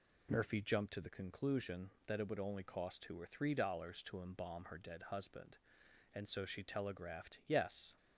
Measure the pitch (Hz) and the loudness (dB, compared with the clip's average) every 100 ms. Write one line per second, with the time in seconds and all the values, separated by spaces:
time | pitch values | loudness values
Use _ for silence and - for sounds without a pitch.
0 | _ - - 113 107 107 101 107 101 - | _ -20 2 4 6 2 4 4 4 -2
1 | - - 95 - 139 135 - 90 98 - | -4 -6 -6 0 4 4 2 -4 -6 -10
2 | - 107 101 101 101 98 92 - 90 - | -2 0 2 0 0 0 -2 0 0 -2
3 | - 90 85 - 147 139 98 85 85 - | -6 -6 -6 0 2 4 4 2 -2 -6
4 | - 95 90 92 87 85 90 85 95 82 | -6 -4 -4 -4 -4 -4 -6 -8 -8 -8
5 | - 98 - - - - - - - - | -4 -4 -4 -10 -14 -18 -20 -20 -20 -20
6 | - 104 104 - 95 - 98 104 101 95 | -8 -6 -2 0 0 -2 -2 0 0 -2
7 | 85 82 - - - 147 87 - - - | -4 -6 -8 -14 4 6 6 -2 -4 -8
8 | - | -20